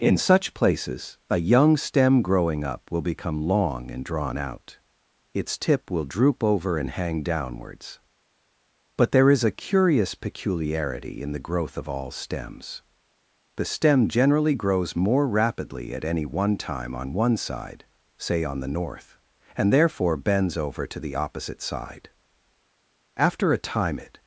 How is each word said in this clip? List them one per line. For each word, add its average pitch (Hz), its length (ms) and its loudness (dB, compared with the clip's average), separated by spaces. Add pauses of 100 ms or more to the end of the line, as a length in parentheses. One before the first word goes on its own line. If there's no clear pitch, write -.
In 110 160 4
such - 380 2
places 76 720 -2
a 104 80 2
young 120 400 4
stem 131 460 4
growing 85 420 0
up 65 260 -8
will 85 120 0
become 78 440 -4
long 76 440 0
and 64 120 -8
drawn 71 360 -4
out; 67 400 -10 (560)
its - 240 -4
tip - 320 0
will 80 260 -2
droop 131 260 2
over 95 360 0
and 67 140 -2
hang 82 300 -2
downwards. 62 800 -6 (960)
But 120 160 2
there 135 180 8
is 123 140 4
a 110 80 2
curious 170 600 2
peculiarity 78 1080 -4
in 73 100 -4
the 67 140 -6
growth 82 300 -2
of 71 100 -6
all 67 260 -6
stems. - 680 -10 (760)
The 90 80 -2
stem 139 420 4
generally 143 460 2
grows 95 420 0
more 120 320 2
rapidly 85 640 -2
at 65 140 -6
any 82 180 0
one 95 320 0
time 64 380 -8
on 65 180 -6
one 113 240 2
side, 53 480 -8 (320)
say - 260 -2
on 69 180 -4
the 67 140 -4
north, 80 440 -6 (360)
and 101 160 2
therefore 123 460 2
bends 95 400 0
over 73 300 -4
to - 140 -10
the 73 140 -6
opposite - 460 -6
side. - 480 -8 (1080)
After 160 360 2
a 113 60 2
time 87 400 -2
it - 180 -14 (100)